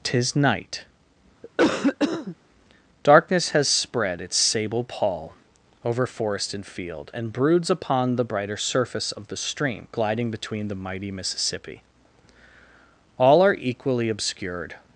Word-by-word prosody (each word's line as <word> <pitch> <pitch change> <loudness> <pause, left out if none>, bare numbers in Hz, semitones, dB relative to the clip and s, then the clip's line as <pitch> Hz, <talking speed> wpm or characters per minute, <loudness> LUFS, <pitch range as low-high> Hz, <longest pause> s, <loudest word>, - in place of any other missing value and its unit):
'Tis 125 -1 +1
night. 140 -2 +1 2.2
Darkness 165 +4 +7
has 145 -3 +3
spread 90 -1 +1
its 90 -1 -4
sable 115 +1 +3
pall 120 - -4 0.5
over 120 +2 0
forest 105 -4 -4
and 100 -1 -10
field, 85 -4 -11
and 115 -2 -7
broods 165 - +2
upon 130 -8 0
the 125 - +1
brighter 105 -2 -4
surface - - -1
of - - -11
the - - -10
stream - - -4
gliding 115 +1 -1
between 110 -1 -7
the 105 - -6
mighty 95 +1 -8
Mississippi. 95 -1 -4 1.4
All 135 +7 +8
are 200 +1 +6
equally 125 -3 -2
obscured 95 -4 -4
115 Hz, 120 wpm, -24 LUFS, 100-130 Hz, 2.2 s, All